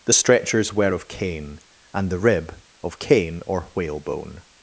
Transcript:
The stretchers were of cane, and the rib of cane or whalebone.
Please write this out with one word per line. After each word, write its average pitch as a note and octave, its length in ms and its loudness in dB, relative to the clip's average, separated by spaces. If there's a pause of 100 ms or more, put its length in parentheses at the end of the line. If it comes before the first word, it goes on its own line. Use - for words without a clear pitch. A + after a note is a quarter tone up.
The A#2 80 2
stretchers A2+ 600 4
were G2+ 220 2
of F2+ 160 -6
cane, D2+ 500 -8 (340)
and F#2+ 180 -2
the F2+ 80 -4
rib F2+ 400 2 (260)
of - 160 -8
cane E2+ 480 2
or F#2 280 -2
whalebone. D2 680 -6 (200)